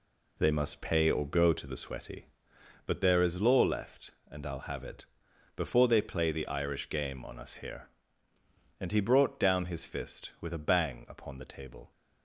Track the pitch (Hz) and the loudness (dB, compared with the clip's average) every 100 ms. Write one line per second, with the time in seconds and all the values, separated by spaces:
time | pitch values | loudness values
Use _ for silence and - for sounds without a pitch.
0 | _ _ _ _ 80 76 73 - - 82 | _ _ _ _ 2 2 0 -4 0 2
1 | 80 73 73 85 85 80 67 64 - 62 | 4 2 0 4 4 4 -4 -8 -6 -10
2 | - - - _ _ _ - - - 85 | -10 -14 -14 _ _ _ -20 -16 -4 2
3 | 92 90 87 87 110 131 95 60 55 - | 4 4 4 4 4 6 4 2 -6 -12
4 | - _ _ 76 71 69 73 69 62 55 | -14 _ _ -10 -6 -6 -6 -8 -8 -12
5 | - _ _ _ _ - 85 120 123 113 | -18 _ _ _ _ -6 0 4 6 4
6 | - 90 82 78 - 71 71 69 - 78 | 2 0 0 0 -2 -4 -4 -4 -4 -4
7 | 71 65 55 60 58 - 64 57 - _ | -4 -6 -10 -10 -10 -10 -10 -12 -16 _
8 | _ _ _ _ _ _ _ _ 92 107 | _ _ _ _ _ _ _ _ 0 0
9 | 101 131 139 - 98 92 87 85 - 71 | 4 4 4 2 2 2 0 -4 -4 -6
10 | 65 - - _ 85 78 78 90 78 60 | -6 -8 -10 _ -6 -4 0 2 0 -6
11 | 58 - 76 67 65 - 65 58 62 _ | -16 -14 -12 -10 -12 -12 -12 -12 -18 _
12 | _ _ | _ _